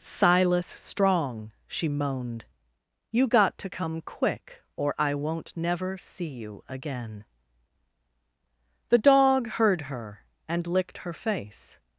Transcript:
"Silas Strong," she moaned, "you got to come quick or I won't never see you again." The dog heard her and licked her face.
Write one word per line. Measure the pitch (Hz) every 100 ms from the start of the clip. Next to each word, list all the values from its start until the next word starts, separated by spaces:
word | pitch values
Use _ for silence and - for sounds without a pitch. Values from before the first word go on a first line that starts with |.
"Silas | - - 185 180 185 180
Strong," | 175 - - - 196 180 139 113 107 _ _
she | - 160
moaned, | 143 143 131 123 117 - _ _ _ _ _ _
"you | 226 254
got | 233 190 -
to | 190
come | - 165 160
quick | - - 226 117 - - _ -
or | 143 -
I | 151
won't | 143 151 165 - -
never | 170 175 185 190
see | - - 165
you | 127 107 104 -
again." | 131 143 127 113 107 - _ _ _ _ _ _ _ _ _ _ _ _ _ _ _ _
The | 240
dog | 277 269 269 262 233
heard | - 220 175
her | 139 131 107 101 _ _ -
and | 170 170
licked | 180 180 -
her | 180
face. | 160 226 190 104 - - - _